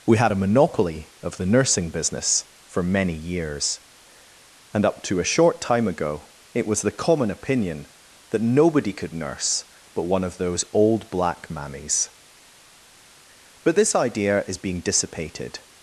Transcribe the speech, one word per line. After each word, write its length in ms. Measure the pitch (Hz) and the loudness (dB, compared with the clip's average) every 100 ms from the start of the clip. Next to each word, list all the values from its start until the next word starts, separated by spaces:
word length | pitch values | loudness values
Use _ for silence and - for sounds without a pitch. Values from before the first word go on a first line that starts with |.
We 120 | - 110 | 4 4
had 160 | 113 | 4
a 40 | |
monopoly 760 | 98 98 117 147 - 90 78 78 - | 2 2 4 4 2 -2 -2 -14 -12
of 160 | 90 - | -10 -4
the 80 | |
nursing 460 | 92 123 131 - 85 | 2 4 4 0 -2
business 540 | 82 - 62 - - - - | -4 -4 -4 -2 -4 -4 -20
for 180 | - 98 | -6 -4
many 320 | 90 98 95 | 0 0 0
years, 680 | 80 82 90 78 71 - - - - - - - - - - - | -4 -6 -6 -4 -4 -6 -8 -14 -20 -20 -20 -20 -20 -20 -20 -4
and 120 | 104 | 0
up 180 | 98 - | 0 0
to 140 | - 92 | -4 -2
a 60 | |
short 360 | 85 - 170 - | 0 4 4 2
time 280 | - 120 110 | 0 0 0
ago 400 | 85 78 76 - - - | -2 -6 -6 -12 -20 -8
it 120 | - 101 | -4 -2
was 160 | 107 | 0
the 100 | 104 | -2
common 380 | - - 160 113 | -2 0 2 0
opinion 580 | 87 - 131 92 76 73 - - - - | -4 -2 -2 -2 -6 -14 -20 -20 -20 -6
that 100 | 107 | -2
nobody 520 | 117 131 165 151 107 | 2 4 6 4 0
could 200 | - 82 | -6 -8
nurse 520 | 82 73 - - - - - - | -8 -8 -6 -4 -4 -8 -20 -10
but 100 | - | -6
one 180 | 87 92 | 0 0
of 140 | 92 - | -2 -4
those 260 | 90 87 - | -4 -4 -2
old 380 | 107 107 113 98 | 4 4 2 -2
black 380 | 90 87 - - | -2 -2 -2 -10
mammies. 640 | 78 71 69 76 - - - - - - - - - - - - - - - - - | -10 -10 -12 -4 -4 -4 -10 -20 -20 -20 -20 -20 -20 -20 -20 -20 -20 -20 -20 -20 -2
But 100 | 160 | 0
this 200 | 170 214 | 2 2
idea 500 | 190 131 107 101 101 - | 2 0 0 2 2 0
is 100 | 92 | -6
being 240 | 101 90 | -4 -4
dissipated. 800 | 98 - 92 - 76 - 60 - - - | 0 -2 -2 -8 -10 -10 -12 -12 -20 -20